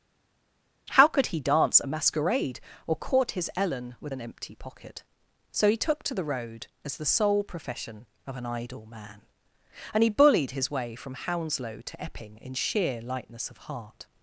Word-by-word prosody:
How 270 +2 +10
could 275 -4 +1
he 160 - -4
dance 155 +4 +7
a - - -8
masquerade 155 - 0 0.3
or 160 - +1
court 260 - 0
his 180 -3 -3
Ellen 125 -11 -3
with 145 -3 -7
an 130 -2 -6
empty 115 - -10
pocket? - - -14 0.5
So 210 - +3
he 210 - +4
took 305 +6 -1
to 270 - -2
the 185 - -3
road 120 -6 -6 0.2
as 145 - -5
the 155 - -8
sole 205 - +3
profession 120 - -9 0.2
of 135 -1 -8
an 125 -1 -8
idle 120 -2 -7
man, 105 -2 -15 0.7
and 220 +1 +5
he 230 - +4
bullied 210 - +5
his 135 0 -2
way 120 -5 -5
from 130 +1 -11
Hounslow 150 -9 -4
to - - -10
Epping 105 -1 -11
in 130 +3 -12
sheer 130 - -1
lightness 125 -1 -7
of - - -21
heart. 110 -3 -11
135 Hz, 175 wpm, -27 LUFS, 120-190 Hz, 0.7 s, How